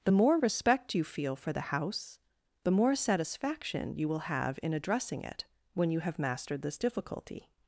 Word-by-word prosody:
The 190 Hz, -, +4 dB
more 230 Hz, +12 st, +7 dB
respect 245 Hz, -2 st, +3 dB
you 170 Hz, -, +3 dB
feel 145 Hz, -3 st, -4 dB
for 150 Hz, +3 st, -5 dB
the -, -, -5 dB
House, 150 Hz, +9 st, -3 dB, 0.4 s
the 180 Hz, -, +2 dB
more 235 Hz, +8 st, +6 dB
satisfaction 270 Hz, -, -1 dB
you 155 Hz, -, 0 dB
will 155 Hz, 0 st, -1 dB
have 135 Hz, -4 st, -2 dB
in 160 Hz, 0 st, -1 dB
addressing 195 Hz, -, -1 dB
it -, -, -8 dB, 0.3 s
when 170 Hz, -2 st, +2 dB
you 165 Hz, -, +1 dB
have 170 Hz, -2 st, -4 dB
mastered 140 Hz, +1 st, -3 dB
this 145 Hz, 0 st, -4 dB
difficulty." 245 Hz, 0 st, -5 dB
170 Hz, 180 wpm, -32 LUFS, 150-235 Hz, 0.4 s, more